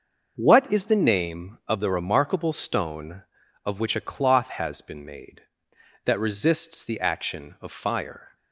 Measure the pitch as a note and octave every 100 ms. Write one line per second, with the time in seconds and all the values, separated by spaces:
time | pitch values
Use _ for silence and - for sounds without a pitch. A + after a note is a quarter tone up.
0 | _ _ _ - A#2 A#3 - G#3+ - G#3+
1 | C#3+ G2 F2 E2 F2+ - - A2 G2 F2+
2 | F2+ A#2 C#3+ F3 E3 D#3 - A#2 E2 D#2
3 | D#2 F#2+ _ _ _ _ G#2 G2+ A2 A2
4 | - - C3 C3 A#2 - D#2+ D2+ - D2+
5 | D2 C#2+ B1+ - _ _ _ _ - _
6 | - G#2 G#2+ G2 D#3 D#3 - - - A2
7 | F2+ D#2+ - E2 D2 - F2+ - - A2+
8 | C#2 - - _ _